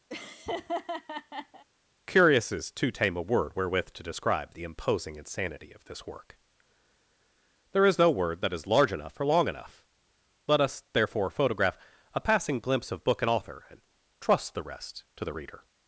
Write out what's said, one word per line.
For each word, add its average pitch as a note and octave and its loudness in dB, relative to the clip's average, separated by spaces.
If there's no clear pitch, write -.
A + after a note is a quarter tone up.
"Curious" D#3 6
is E2 -6
too C3 -2
tame F#2+ 0
a F2 -4
word F2 0
wherewith F#2 0
to - -16
describe E2 -4
the E2 -12
imposing E2+ -4
insanity D#2 -10
of - -20
this - -16
work. - -16
There G3 6
is F3+ 4
no E3+ 6
word F2 0
that F#2+ 0
is E2 -6
large A2+ 4
enough D2+ -8
or C#3+ -2
long D3+ 4
enough. C2 -12
Let D3 4
us, - -2
therefore, G#2 2
photograph G2+ 0
a - -2
passing F3+ 0
glimpse B2+ -2
of G2+ -8
book B2 2
and A#2 2
author, G2 -2
and - -20
trust - 0
the E2 -6
rest - -14
to - -6
the E2 -6
reader. D#2 -12